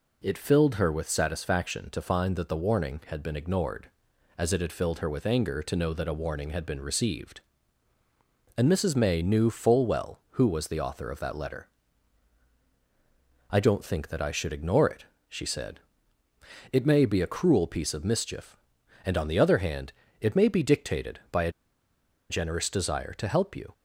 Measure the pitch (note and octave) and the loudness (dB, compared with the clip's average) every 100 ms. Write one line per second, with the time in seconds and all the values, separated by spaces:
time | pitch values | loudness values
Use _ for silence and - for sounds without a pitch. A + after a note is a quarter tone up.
0 | _ _ - F#2+ - D3 D3+ G#2+ F2 D#2 | _ _ -4 -4 4 6 6 4 2 0
1 | D#2 - D#2+ D#2+ - F2+ - - - - | -2 0 0 -2 0 -2 0 -8 -8 -8
2 | - F2+ F#2 F2+ E2+ D#2+ F2+ A2 C#2+ C#2 | -2 0 0 -2 -2 -2 0 0 -2 -8
3 | - D#2+ D#2 D2 D#2+ F#2+ D2 G1+ - _ | -10 -8 -6 -6 -2 -2 -2 -6 -16 _
4 | _ _ _ - E2+ F2+ E2+ - F2 E2 | _ _ _ -6 -2 0 -2 -2 -4 -2
5 | D#2+ D2 G#2 B2 F2+ C#2 - F2+ E2 D#2+ | -4 -4 0 0 0 -4 -4 -2 -2 -2
6 | D#2+ D#2 D#2+ D2 D2+ E2 D#2+ C#2+ C#2 - | -4 -4 -4 -4 -4 -6 -6 -8 -6 -2
7 | A#2 D2+ - - _ _ _ _ _ _ | -2 -4 -10 -18 _ _ _ _ _ _
8 | _ _ _ _ _ - B2+ F#3+ G3 B2+ | _ _ _ _ _ 2 2 4 2 2
9 | G#2 E2 F2 A2 A2+ - A2+ B2 A#2 C#2 | 4 2 2 4 2 2 4 4 4 0
10 | - - _ - B2 D#2 - D#2+ C2 - | -4 -14 _ 0 2 2 -4 -4 -6 -8
11 | A#1+ C#2+ C2 D2+ C2+ - - _ _ _ | -10 -8 -8 -8 -10 -10 -16 _ _ _
12 | _ _ _ _ _ _ _ _ _ _ | _ _ _ _ _ _ _ _ _ _
13 | _ _ _ _ _ G#2 A2 G2+ - E2 | _ _ _ _ _ 4 4 2 -2 -6
14 | D2+ D#2+ D2 - D#2 C#2+ D#2+ B2 C#3 - | -4 -6 -4 -4 -6 -6 0 4 2 0
15 | - _ _ - - - G#1+ - _ _ | -20 _ _ -10 -8 -8 -8 -12 _ _
16 | _ _ _ _ - - - C3 B2+ D3 | _ _ _ _ -20 -20 -2 0 4 4
17 | B2 G2+ F2+ - F#3 A#2+ E2+ F2+ D#2 D#2 | 6 2 0 0 4 4 4 -2 -4 -4
18 | F2 A2+ - - - _ _ _ _ - | -2 -2 -2 -10 -14 _ _ _ _ -8
19 | - E2+ D#2 E2 E3+ C#3 F2+ C#2+ C#2 _ | -2 -2 0 2 4 4 0 -6 -10 _
20 | _ _ A2 F3 A3 G3+ C3+ D3 - C#2+ | _ _ 0 4 4 2 2 2 2 -4
21 | - - _ F2 E2+ - _ _ _ _ | -4 -12 _ 0 0 -4 _ _ _ _
22 | _ _ _ - E2 E2 - G2+ F2 C#2+ | _ _ _ -6 -4 -4 -4 -4 -2 -4
23 | - - G#2+ D#3 G3 - - _ | -6 -8 -2 0 -2 -8 -14 _